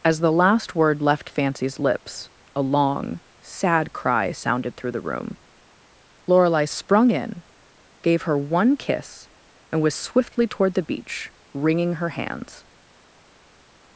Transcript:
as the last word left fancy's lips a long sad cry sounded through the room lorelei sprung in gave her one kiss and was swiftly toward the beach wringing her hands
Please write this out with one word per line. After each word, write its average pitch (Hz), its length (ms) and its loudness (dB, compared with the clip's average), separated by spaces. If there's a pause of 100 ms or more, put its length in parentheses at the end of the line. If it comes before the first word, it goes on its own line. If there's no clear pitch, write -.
as 160 160 2
the 165 120 2
last 185 420 2
word 156 260 2
left 147 300 0
fancy's 135 480 -4
lips - 540 -4 (240)
a 143 60 -2
long 139 580 0 (200)
sad 165 540 -2
cry 117 380 0
sounded 123 440 -4
through 123 180 -6
the 107 140 -6
room 50 300 -6 (880)
lorelei 175 400 4
sprung 220 460 2
in 165 320 -4 (580)
gave 165 220 2
her 156 120 0
one 170 420 2
kiss - 520 -6 (420)
and 160 80 0
was 156 140 2
swiftly - 560 0
toward 190 280 0
the 175 140 -2
beach - 440 -8 (200)
wringing 165 420 0
her 165 160 -4
hands - 520 -10 (1300)